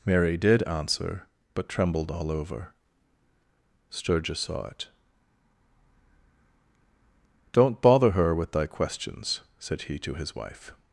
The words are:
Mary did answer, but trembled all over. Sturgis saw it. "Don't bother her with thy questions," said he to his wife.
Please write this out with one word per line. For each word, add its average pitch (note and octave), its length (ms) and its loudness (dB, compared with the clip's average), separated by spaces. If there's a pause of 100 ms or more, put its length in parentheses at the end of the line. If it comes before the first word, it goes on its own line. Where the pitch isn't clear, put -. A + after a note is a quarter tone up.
Mary F2 320 2
did A2 260 4
answer, E2+ 640 -6 (260)
but - 160 -6
trembled E2 400 0
all D#2 220 -6
over. D2+ 420 -8 (1160)
Sturgis E2 500 -4
saw - 260 -8
it. - 240 -16 (2500)
"Don't B2 300 4
bother B2 300 8
her F2 260 4
with E2 160 -2
thy D#2 160 0
questions," - 760 -6 (180)
said - 240 -8
he D2 160 -8
to - 160 -8
his D#2 200 -8
wife. - 380 -14 (200)